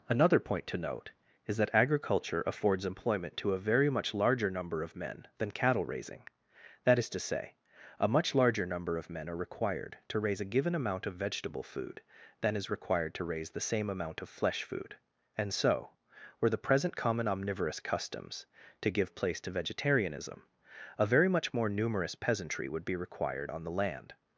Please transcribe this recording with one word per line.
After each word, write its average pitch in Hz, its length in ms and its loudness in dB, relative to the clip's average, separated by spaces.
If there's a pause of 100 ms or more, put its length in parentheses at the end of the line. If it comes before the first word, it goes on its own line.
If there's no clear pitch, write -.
Another 147 300 6
point - 280 -2
to - 100 -4
note 71 340 -6 (360)
is 104 100 -2
that 107 160 2
agriculture 110 720 2
affords 98 400 2
employment 95 520 -2
to 101 160 0
a 92 60 0
very 117 300 4
much 120 240 -2
larger 107 360 4
number 87 340 -2
of 82 120 -8
men 80 320 -8 (100)
than 104 140 -2
cattle 120 340 2
raising; 64 420 -8 (560)
that 120 160 8
is - 100 -4
to 92 100 -4
say, - 360 -4 (440)
a 107 80 4
much 131 260 2
larger 120 320 4
number 87 320 -2
of 82 140 -6
men 80 180 -6
are 85 80 -4
required 90 720 -4
to 110 120 -2
raise 104 220 0
a 98 100 -6
given 139 220 2
amount 110 320 -2
of 98 80 -2
vegetable 90 480 -4
food - 400 -8 (400)
than 107 140 0
is 101 140 -4
required 87 440 0
to - 100 -4
raise 80 280 -4
the - 80 -6
same 107 320 -2
amount 85 320 -6
of 90 60 -12
flesh - 340 -2
food, - 320 -8 (420)
and 104 160 -2
so, 80 380 2 (480)
were 117 100 4
the 107 80 2
present 147 380 2
common 113 320 0
omnivorous 95 520 0
customs - 680 -6 (340)
to - 80 2
give 95 240 0
place 90 260 -2
to - 120 -8
vegetarianism, 90 880 -2 (560)
a 107 80 4
very 139 240 6
much 175 240 0
more 113 160 0
numerous 101 460 0
peasantry 90 520 -2
would 80 180 -4
be 95 100 -2
required 71 560 -4
on 82 160 -6
the 82 60 -4
land. 87 440 -4 (240)